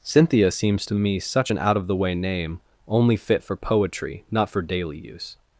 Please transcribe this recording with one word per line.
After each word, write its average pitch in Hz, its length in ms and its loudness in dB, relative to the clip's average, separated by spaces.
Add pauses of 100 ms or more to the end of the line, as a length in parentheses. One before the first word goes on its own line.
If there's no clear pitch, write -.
"Cynthia 120 480 4
seems 101 360 0
to - 100 -4
me 101 240 0
such - 320 -2
an 101 100 0
out 101 180 2
of 95 100 -2
the 95 100 -2
way 92 180 0
name, 87 460 -4 (260)
only 117 300 4
fit - 280 0
for 98 120 -6
poetry, - 720 -2
not 110 200 -2
for 98 120 -2
daily 85 360 -6
use." - 380 -16 (240)